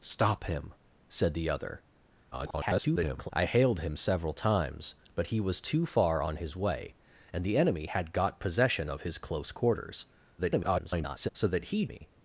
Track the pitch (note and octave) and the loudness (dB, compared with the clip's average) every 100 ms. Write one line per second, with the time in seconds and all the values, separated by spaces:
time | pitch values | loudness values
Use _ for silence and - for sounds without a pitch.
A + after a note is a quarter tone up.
0 | - - G#2+ G#2+ - D2+ D#2+ - _ _ | -4 2 2 2 -2 -4 -6 -16 _ _
1 | _ - F2 D#2 D#2+ C#2+ - - _ _ | _ 2 2 2 -2 -2 -4 -10 _ _
2 | _ _ _ - - D2+ - - - D#3+ | _ _ _ -8 -6 -4 0 0 2 0
3 | D#2 C2+ - - F2+ - C3 F#2 D#2 D#2 | 0 -4 -4 -2 2 4 4 2 -2 0
4 | - F#2 D#2+ D2+ G#2+ G2+ C#2+ D2 - - | 0 2 0 -2 2 2 0 -4 -10 -10
5 | - - G2+ A2 F#2+ F2+ - D#3 E3+ B2 | -8 -6 -2 0 2 0 0 0 2 4
6 | F2 D#2+ D#2 D#2 E2 E2+ G2 C2+ - - | 4 2 0 -2 -6 -2 -2 -2 -6 -16
7 | - - - - F2+ A2 F3 E2+ D2+ F#2+ | -20 -20 -8 -4 0 4 2 0 -2 -4
8 | E2 F#2+ F#2 - G2 E2+ B2+ - D2 C#2+ | 0 0 0 0 -2 2 2 2 -2 -4
9 | F2 - - D#2 - - A#2+ G#2 - - | -4 -6 -4 -4 -4 0 2 2 -4 -10
10 | - _ _ - F3 A#3 - E2+ D2 E2+ | -12 _ _ -2 0 2 2 0 0 -2
11 | D2+ C#2 - - G2+ F2 - G#3+ F#3+ - | -2 -2 -4 0 0 0 -2 -2 -2 -6
12 | - - | -18 -20